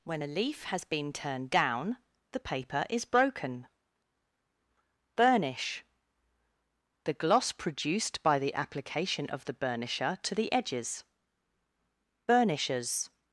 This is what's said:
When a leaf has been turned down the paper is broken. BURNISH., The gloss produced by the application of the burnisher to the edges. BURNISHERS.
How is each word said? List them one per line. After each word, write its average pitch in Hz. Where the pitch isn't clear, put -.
When 160
a 147
leaf 214
has 185
been 147
turned 131
down 151
the 254
paper 139
is 233
broken. 151
BURNISH., 220
The 156
gloss 196
produced -
by 147
the 139
application 147
of 135
the 135
burnisher 127
to -
the 220
edges. -
BURNISHERS. 156